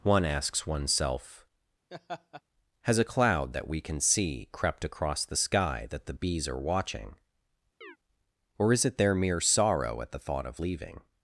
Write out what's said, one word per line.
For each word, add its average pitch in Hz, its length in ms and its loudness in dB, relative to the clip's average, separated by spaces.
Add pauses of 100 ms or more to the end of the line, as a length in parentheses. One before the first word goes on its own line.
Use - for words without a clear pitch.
One 101 220 6
asks 73 400 -2
oneself, 71 800 -2 (1400)
has 117 160 2
a 113 60 4
cloud 82 500 2
that - 140 -4
we 80 120 -2
can 76 200 -6
see 78 520 0
crept - 320 -2
across 76 420 -4
the 78 100 -8
sky 69 540 0
that - 160 -8
the 69 80 -8
bees 85 360 -2
are 65 100 -6
watching; 73 580 -4 (1400)
or 107 140 4
is 123 120 4
it 127 140 0
their 101 160 6
mere 92 260 2
sorrow 69 640 2
at - 100 -10
the 69 60 -8
thought 67 280 -4
of 65 160 -8
leaving? 85 420 -6 (220)